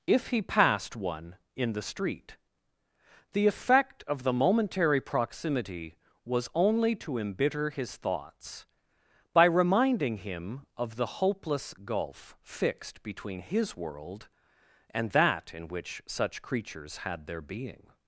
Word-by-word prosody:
If 255 - +4
he 235 -3 +1
passed 205 -6 +4
one 85 -4 -6 0.2
in 120 -4 -1
the 105 0 -4
street, - - -5 1.0
the 205 +1 +4
effect 260 +6 +4
of 145 -3 -3
the 130 -1 +2
momentary 175 - +4
proximity 100 - -3 0.3
was 120 0 -1
only 225 +6 +4
to 150 - -6
embitter 140 +9 0
his 135 -5 -6
thoughts, - - -6 0.7
by 170 0 +10
reminding 180 - +4
him 100 +7 -8
of 120 -2 -4
the 125 0 -1
hopeless 185 - -1
gulf 100 +1 -6
fixed - - -4
between 100 -2 -8
his 215 - -2
world 80 +3 -10 0.6
and 115 -1 -2
that - - +4
in 80 0 -11
which 90 -1 -7
such - - -3
creatures 80 - -6
had 85 -6 -7
their 85 -1 -7
being. 75 - -10
125 Hz, 130 wpm, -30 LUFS, -, 1.0 s, by